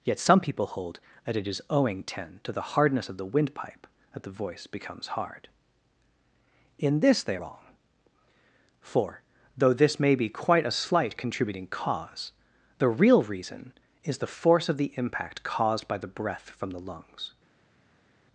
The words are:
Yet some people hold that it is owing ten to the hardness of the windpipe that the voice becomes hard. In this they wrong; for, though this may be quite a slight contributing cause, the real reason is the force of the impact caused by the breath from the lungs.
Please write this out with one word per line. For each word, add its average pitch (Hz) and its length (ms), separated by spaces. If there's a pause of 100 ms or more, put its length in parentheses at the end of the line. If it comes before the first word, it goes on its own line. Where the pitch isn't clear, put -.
Yet 113 160
some 190 200
people 127 260
hold 90 340 (260)
that 110 120
it 101 100
is 98 220
owing 113 340
ten 92 400
to - 80
the 98 100
hardness 139 480
of 95 80
the 95 80
windpipe - 600 (280)
that - 100
the 98 80
voice 95 360
becomes - 400
hard. - 400 (1300)
In 147 200
this 262 220
they 98 160
wrong; 87 260 (1200)
for, - 420 (320)
though 127 200
this 147 260
may 143 140
be 117 160
quite 170 340
a 120 60
slight 151 480
contributing 104 480
cause, - 680 (460)
the 131 100
real 170 340
reason 101 520 (280)
is 143 160
the - 80
force 165 440
of 139 80
the 143 180
impact 120 460
caused 110 440
by 101 120
the 98 80
breath 98 500
from 98 140
the 90 100
lungs. 87 540 (1000)